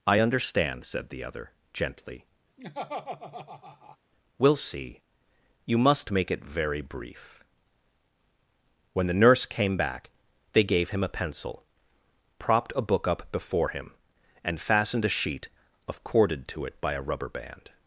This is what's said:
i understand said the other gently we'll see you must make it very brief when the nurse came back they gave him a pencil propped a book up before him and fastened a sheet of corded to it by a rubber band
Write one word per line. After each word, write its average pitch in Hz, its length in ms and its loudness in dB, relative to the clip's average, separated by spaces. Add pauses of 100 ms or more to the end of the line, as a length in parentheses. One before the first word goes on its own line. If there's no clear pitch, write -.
i 104 140 6
understand 101 640 0
said 64 240 -4
the 64 140 -10
other 58 280 -12 (220)
gently 67 520 -8 (2250)
we'll 143 180 6
see - 440 -4 (680)
you 117 100 2
must 135 340 4
make 92 200 0
it - 140 -4
very 76 360 -4
brief - 640 -14 (1500)
when 92 120 2
the 90 140 2
nurse 123 240 8
came 98 320 -2
back 71 340 -4 (440)
they 110 100 6
gave 90 280 2
him 98 120 -2
a 92 60 -2
pencil - 560 -6 (760)
propped - 360 2
a 143 60 0
book 101 260 0
up - 240 -2
before 85 380 -2
him - 260 -8 (500)
and 85 180 -4
fastened 107 420 2
a 101 60 2
sheet - 400 -4 (380)
of - 160 -12
corded 80 460 2
to 73 160 -6
it - 140 -12
by 76 140 -2
a 69 80 -4
rubber 69 280 -4
band 62 420 -14 (140)